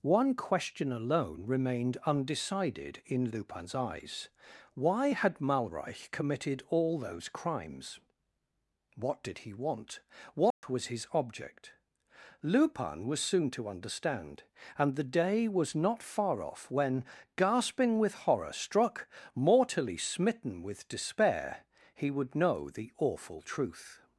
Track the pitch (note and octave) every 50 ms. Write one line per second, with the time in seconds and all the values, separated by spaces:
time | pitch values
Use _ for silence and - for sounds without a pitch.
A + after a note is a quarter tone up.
0 | - C#3+ F3 A3 C4 C#4 B3+ - - - G3 F3 - - - - D#3 C3+ B2 A2+
1 | A2 B2 D3+ E3+ B2+ E2 D#2 E2+ F#2+ A2 C3 C3 C3 B2+ B2 A#2+ A#2+ B2 B2 -
2 | - D#3 D3 C#3+ C3+ C#3 D3+ - - - G3 G3 F#3+ C#3+ - - - C#3+ - -
3 | _ - C#3 B2+ B2+ A2+ A2+ A2 - - - F2+ E2+ F2+ - G#2+ A#2+ G#2+ F2+ D2
4 | - - - - - - _ _ - - - - - _ _ C3 C3 E3 F#3+ A#3
5 | C#4 C#4+ C#4 - - F#3+ - - C#3 C3+ C#3 C3 A#2+ F#2+ D#2+ D2+ - - A#2 -
6 | - - - - D3 C#3+ D3 C3+ - D3 C3+ C3 - - E3 E3 E3 D#3+ E3+ D3+
7 | A#2+ F#2 F2 E2+ - - - - - E3+ D#3+ A#2 D#2+ D#2 C2+ - - - - -
8 | _ _ _ _ _ _ _ _ _ _ _ _ _ _ _ _ _ _ _ -
9 | A2 C3 D3 - - - F2 - - A2 G2 G#2+ C3 D#3 - A2 G#2+ - - -
10 | _ _ - - - - _ C#3+ E3 A3+ - _ - - B2+ B2 - - A#2+ A2+
11 | - - - D#3+ C3 A#2 G#2 - C#2 - _ - - - - _ _ _ _ _
12 | _ _ _ - - - - _ - D3+ F#3+ C4 D#4 D4+ - - A#2+ D#2+ D2 D#2+
13 | G2+ B2 D3+ C#3+ - - G3+ F#3 D#3+ B2+ - - A2+ G2+ G2 F2 G2 A2 - -
14 | - E3 C#3 G2+ D#2+ D2 D2 - - _ _ - - - - - D3 C#3+ C3+ D3
15 | D3 B2+ B2+ E3+ E3+ F#3 G#3 A3+ A#3 A3 G3 F3+ D3+ - - D3+ D#3+ G3+ A#3 A3+
16 | - - - - G#3 F#3 C#3+ G2+ D#2+ C#2+ - - - - B2 C#3 C#3+ C3+ B2+ C3
17 | B2 - - - - _ _ - F#3 F#3+ A3+ B3 A3+ - - - B3+ A#3+ A3 A3
18 | G#3+ G3 - - - - C3+ G2+ D#2+ D2 - - - - - G3+ A#3+ A3+ - -
19 | - _ - - - - _ B2 C3 E3 A3 C4 B3 - - E3+ C#3 G#2 E2+ -
20 | - - - - F3 A3+ A3+ - - C3 F#2 F2 E2+ G2+ G2+ - - _ - -
21 | - - - - G#3+ F#3 G2+ D#2 C#2+ C2+ - - _ _ _ _ - - _ -
22 | C#3+ C#3+ C#3 C#3 C#3 B2+ - D3 F3 F3 B2 D2+ D2 C#2+ - - A2 B2+ _ -
23 | D#3+ B2+ F#2+ - - - F2 D#2+ - - - - C3+ F#2 - - - - - -
24 | _ _ _